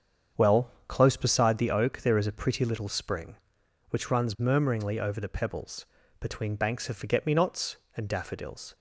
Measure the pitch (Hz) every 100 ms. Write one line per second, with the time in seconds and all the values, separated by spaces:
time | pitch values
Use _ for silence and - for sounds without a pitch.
0 | _ _ _ - 107 107 123 - - -
1 | 135 - 127 - 113 110 117 101 127 -
2 | 123 107 104 - 143 - 120 113 101 -
3 | - 90 82 107 _ _ _ _ _ 120
4 | - 123 120 101 120 143 143 113 101 110
5 | 104 104 98 - 110 82 - - - _
6 | _ _ - - 107 104 107 120 - -
7 | 101 117 - 151 175 - - - _ -
8 | 104 98 - - - - - -